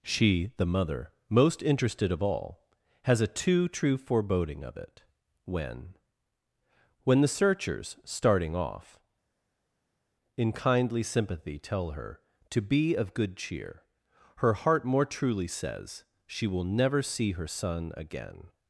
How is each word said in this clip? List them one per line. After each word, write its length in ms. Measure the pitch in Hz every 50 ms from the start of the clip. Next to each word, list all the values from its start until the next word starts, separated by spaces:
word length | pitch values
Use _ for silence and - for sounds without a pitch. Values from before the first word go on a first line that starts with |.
| _
She, 500 | - - - 113 107 92 87 87 113 -
the 80 | - 92
mother, 460 | 87 87 95 92 78 71 60 60 - _ _ _ _
most 320 | 107 117 139 165 165 -
interested 500 | - 151 143 127 127 110 - - 107 90
of 120 | 90 78 101
all, 440 | 101 82 53 - - - _ _ _ _ _ _ _ _ _ _
has 180 | 131 123 110
a 60 | 110
too 420 | 101 - - - 190 180 175 180 175
true 280 | - - - 143 135
foreboding 640 | 131 - - 123 113 104 98 95 90 85 76 71 71 69
of 140 | 60 -
it. 260 | - 50 - _ - _ _ _ _ _ _ _ _ _
When 500 | - 92 85 73 62 58 62 80 90 90 _ _ _ _ _ _ _ _ _ _ _ _ _ _ _ _ _ _ _ _ _ _
When 180 | 131 127 135
the 60 | 147
searchers, 720 | 139 - - 202 202 190 190 - - 71 52 - - - - _
starting 520 | - - - - 120 104 92 85 78 82
off, 440 | 90 82 60 50 50 - - - _ _ _ _ _ _ _ _ _ _ _ _ _ _ _ _ _ _ _ _ _ _ _ _ _ _ _ _
in 160 | - 117 110
kindly 500 | 107 - - 135 123 123 123 117 117 117
sympathy 560 | 107 - - 123 110 98 92 82 - 82 73 73
tell 320 | - - 107 95 90 82
her 300 | 73 76 58 52 - - _ _ _ _ _ _
to 100 | - 123
be 340 | 104 98 139 147 156 160 165
of 200 | - 113 92 _
good 220 | - 110 95 92
cheer, 480 | - - - 90 73 50 50 50 - _ _ _ _ _ _ _ _ _ _ _
her 160 | - - 117
heart 320 | 107 - - 156 165 147 -
more 200 | 127 131 139 143
truly 420 | 139 - - 143 127 113 98 90
says, 580 | 87 - - - 69 53 50 50 - - - _ _ _ _ _
she 200 | _ - - 117
will 160 | 101 92 92
never 400 | 87 90 101 117 127 135 143 143
see 300 | 135 - - - 113 104
her 140 | 90 87 80
son 460 | 78 - - - 90 85 85 82 80 -
again. 540 | - 80 78 - 65 55 50 - 85 82 - _ _ _